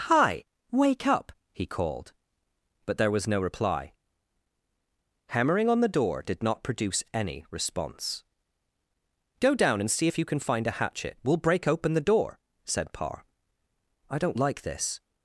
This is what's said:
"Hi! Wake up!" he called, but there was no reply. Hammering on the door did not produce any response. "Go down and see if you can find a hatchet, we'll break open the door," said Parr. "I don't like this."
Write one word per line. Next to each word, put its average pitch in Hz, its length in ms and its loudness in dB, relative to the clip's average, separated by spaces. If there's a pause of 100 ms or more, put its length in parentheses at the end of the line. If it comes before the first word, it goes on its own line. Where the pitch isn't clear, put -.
"Hi! 220 400 4 (260)
Wake 269 340 2
up!" - 260 0 (220)
he 90 140 -2
called, 73 440 -4 (760)
but - 100 -2
there 107 140 4
was 104 160 0
no 104 120 2
reply. 87 540 -2 (1400)
Hammering 170 400 2
on 233 120 4
the 220 140 0
door 92 280 2
did - 180 -4
not 110 220 0
produce 107 400 -2 (100)
any 90 380 -4
response. - 720 -6 (1160)
"Go 262 140 4
down 156 260 2
and 104 120 0
see - 160 0
if 165 120 0
you 160 80 -2
can 147 140 -2
find 113 300 -2
a 113 100 -6
hatchet, - 460 -6
we'll 156 200 0
break 175 220 2
open 160 280 0
the 160 140 0
door," 208 300 0 (260)
said - 280 -4
Parr. - 320 -8 (840)
"I 143 100 -4
don't 160 200 -2
like 139 260 -2
this." - 380 -8 (240)